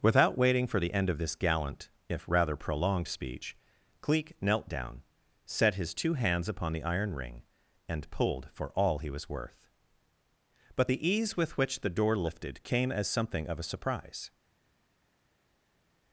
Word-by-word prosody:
Without 110 +3 +7
waiting 125 0 +5
for 115 -4 +1
the 85 +1 -1
end 95 -2 +3
of 85 - -4
this 80 -3 -1
gallant, 80 -5 0 0.2
if - - -4
rather 85 -3 +4
prolonged 85 +5 0
speech 65 -1 -6 0.5
Cleek 155 +2 +1
knelt 105 +2 +2
down, 60 +3 -6 0.4
set 110 -3 +4
his 85 -3 -3
two 165 +1 +1
hands 85 - +1
upon 80 -2 -2
the 80 - -4
iron 95 +4 0
ring - - -8 0.4
and 80 -3 -5
pulled - - -1
for - - -7
all 75 - +3
he 75 0 -6
was 70 +3 -7
worth. 70 -4 -9 1.1
But 130 - +3
the 130 +4 0
ease 210 +4 +2
with 165 -2 0
which 135 -1 +1
the 100 - 0
door 110 +4 +3
lifted 85 -4 -4
came 125 +2 +1
as 105 - 0
something 110 -10 -1
of - - -3
a - - -4
surprise. - - -5
95 Hz, 165 wpm, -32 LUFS, 80-125 Hz, 1.1 s, Without